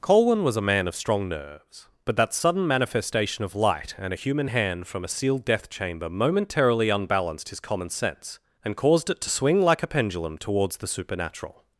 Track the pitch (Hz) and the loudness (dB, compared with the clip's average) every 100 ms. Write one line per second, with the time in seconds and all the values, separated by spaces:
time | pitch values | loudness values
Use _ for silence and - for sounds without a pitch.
0 | - 208 233 226 160 110 101 101 90 - | 8 6 6 4 2 2 2 2 2 -2
1 | - 104 95 80 73 73 _ - - _ | 0 0 0 -6 -8 -16 _ -20 -20 _
2 | - 113 113 - 170 180 175 131 123 113 | -4 0 2 2 0 2 0 2 2 -2
3 | - 117 107 - 98 101 107 78 - - | -2 -2 -2 -4 -6 2 2 2 -6 -8
4 | 95 92 135 139 135 120 98 90 87 95 | -6 -4 -2 -2 0 0 0 -2 -6 -8
5 | 90 - 135 135 120 110 - - 95 82 | -6 -4 -2 -2 0 -2 -2 -8 -6 -6
6 | 82 90 127 196 202 - 127 117 110 101 | -6 0 0 0 -2 2 2 4 2 0
7 | 95 98 87 78 - - - 101 87 - | 2 0 0 -6 -12 -14 -6 -6 -4 -2
8 | 110 73 - - _ _ 107 104 139 165 | -4 -4 -16 -16 _ _ -8 0 4 4
9 | - 175 - - 135 190 175 165 - 151 | 2 -4 -4 0 2 4 4 2 0 0
10 | 107 87 82 78 - 101 98 - 104 - | 0 -2 -6 -8 -2 0 0 -2 -8 -8
11 | 90 90 82 - - - _ | -6 -6 -6 -8 -14 -14 _